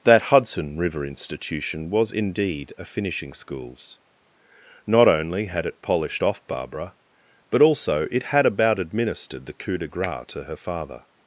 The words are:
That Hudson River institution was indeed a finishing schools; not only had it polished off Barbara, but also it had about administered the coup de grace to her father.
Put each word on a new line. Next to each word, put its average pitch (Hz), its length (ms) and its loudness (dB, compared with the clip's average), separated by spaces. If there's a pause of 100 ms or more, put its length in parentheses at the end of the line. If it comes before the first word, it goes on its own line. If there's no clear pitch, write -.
That 113 200 8
Hudson 82 540 2
River 80 280 -2
institution 78 840 -8
was 107 200 2
indeed 98 680 -2
a 90 80 -12
finishing 85 480 -6
schools; - 680 -12 (880)
not 113 220 8
only 85 380 0
had 87 180 -4
it - 160 -6
polished 85 420 -2
off 95 240 0
Barbara, 67 480 -8 (560)
but 131 120 4
also 90 500 4
it 127 120 -2
had 143 220 2
about 110 320 2
administered 87 680 -4
the 78 80 -12
coup 95 240 -6
de 82 100 -6
grace 78 400 -4
to 71 160 -12
her 76 120 -8
father. 76 480 -8 (240)